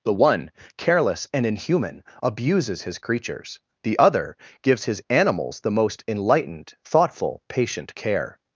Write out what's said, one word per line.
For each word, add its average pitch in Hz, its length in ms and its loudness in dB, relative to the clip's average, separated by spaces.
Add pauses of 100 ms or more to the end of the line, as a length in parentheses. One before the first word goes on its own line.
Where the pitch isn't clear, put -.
The 110 100 0
one, 101 360 4 (280)
careless 156 540 2
and 127 140 0
inhuman, 110 580 -2 (180)
abuses 120 640 0
his 90 140 -8
creatures. - 600 -6 (240)
The - 160 0
other 101 380 4 (260)
gives 127 220 2
his 101 260 -4
animals 120 520 0
the 107 100 -2
most 107 340 0
enlightened, 104 680 -2 (100)
thoughtful, - 640 0
patient 110 460 -4
care. 85 440 -6 (160)